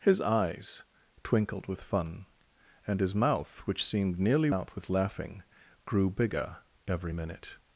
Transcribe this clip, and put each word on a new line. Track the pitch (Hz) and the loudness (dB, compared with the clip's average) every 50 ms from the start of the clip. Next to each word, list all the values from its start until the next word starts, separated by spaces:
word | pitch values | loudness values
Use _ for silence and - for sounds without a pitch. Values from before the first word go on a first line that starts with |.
His | - 104 95 101 | 6 4 4 4
eyes | - 104 113 110 95 85 - - - - - - - _ _ _ _ _ _ - | 2 2 4 4 2 0 -2 -6 -10 -12 -14 -14 -18 _ _ _ _ _ _ -16
twinkled | _ - - 110 107 - 95 95 - | _ 2 4 4 4 2 -4 -8 -6
with | - 95 - | -6 -8 -8
fun, | - - - 95 82 80 85 101 101 _ _ _ _ _ _ _ _ _ _ _ _ | -4 -2 -2 -2 -2 -2 -8 -12 -16 _ _ _ _ _ _ _ _ _ _ _ _
and | - 101 95 | -2 0 2
his | 98 92 98 | 0 2 2
mouth, | 104 117 147 135 82 73 - - - - | 2 2 2 2 0 -2 -8 -14 -8 -4
which | - 95 - - | -4 -2 -2 -2
seemed | - - 104 98 95 87 87 | 0 0 0 2 2 2 2
nearly | 95 107 131 156 156 151 | 2 4 4 4 4 2
out | 135 92 - - - | 2 0 -2 -6 -10
with | - - - | -12 -4 0
laughing, | 92 95 95 98 - - - - - 98 - _ _ - - - - _ _ | 2 2 2 2 -2 -6 -8 -8 -10 -14 -18 _ _ -20 -20 -20 -20 _ _
grew | - - 101 95 95 | 0 2 2 2 2
bigger | 98 - 120 107 - 76 67 82 80 - _ _ _ _ _ | 2 0 0 0 0 -2 -4 -4 -8 -16 _ _ _ _ _
every | - 92 87 90 85 | -4 -4 -2 -2 -4
minute. | 82 85 82 82 85 - - - - - _ _ _ | -4 -4 -4 -6 -8 -10 -14 -18 -18 -20 _ _ _